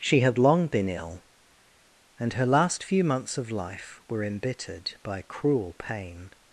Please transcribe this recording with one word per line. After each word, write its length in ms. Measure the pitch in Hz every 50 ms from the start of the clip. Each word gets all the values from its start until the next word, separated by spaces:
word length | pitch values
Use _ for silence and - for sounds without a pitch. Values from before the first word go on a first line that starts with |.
| -
She 180 | - 160 135
had 180 | 123 131 113 120
long 260 | 123 139 156 180 175
been 240 | 147 - 107 98 95
ill, 320 | 90 85 82 82 85 87 _ _ _ _ _ _ _ _ _ _ _ _ _ _ _ _ _ _ _ -
and 140 | 120 120 -
her 120 | 123 131
last 380 | 123 135 147 170 175 - -
few 200 | - - 190 190
months 360 | 180 160 135 131 - - - 143
of 120 | 123 110
life 520 | 113 101 87 90 98 95 - - - - _ -
were 120 | 117 110
embittered 680 | 104 104 101 101 - 127 127 - - - 90 87 - - - - _
by 180 | 107 98 95
cruel 540 | - _ - - - 147 143 123 98 87 85
pain. 560 | _ - - 113 104 95 87 87 85 92 92 - _ _ _